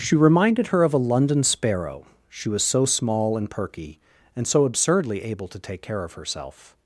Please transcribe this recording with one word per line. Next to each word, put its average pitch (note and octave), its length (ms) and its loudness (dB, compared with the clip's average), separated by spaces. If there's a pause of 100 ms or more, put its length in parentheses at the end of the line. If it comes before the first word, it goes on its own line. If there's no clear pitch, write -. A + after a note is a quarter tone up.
She - 140 2
reminded F3+ 520 6
her F3+ 160 2
of D3+ 120 2
a B2+ 100 2
London C#3 380 2
sparrow. E2+ 640 -2 (200)
She - 220 -10
was G2+ 140 -2
so C3 220 2
small A2 520 -2
and G#2 140 -6
perky D#2+ 480 -10 (360)
and A#2+ 120 -4
so D3 180 4
absurdly B2+ 560 0
able G#2 280 -8
to G2 100 -14
take F#2 240 -12
care G#2 200 -6
of E2 100 -10
herself. - 640 -12 (100)